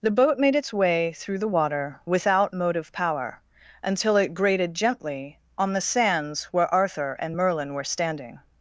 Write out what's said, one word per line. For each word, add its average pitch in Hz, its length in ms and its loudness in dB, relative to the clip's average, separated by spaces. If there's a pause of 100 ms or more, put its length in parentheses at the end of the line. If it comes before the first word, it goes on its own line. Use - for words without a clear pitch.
The 214 140 2
boat 262 220 4
made 277 160 4
its 294 180 -2
way 170 400 2
through 196 240 -6
the 208 160 -2
water 147 540 0
without 190 480 2
motive 175 400 -2
power, 151 480 -4 (420)
until 208 320 0
it 180 180 2
grated 185 400 2
gently 151 680 -4 (180)
on 190 160 0
the 190 80 0
sands 165 640 0 (100)
where 175 200 2
Arthur 160 440 0
and 165 200 -6
Merlin 165 380 0
were 139 100 -4
standing. 139 560 -6 (220)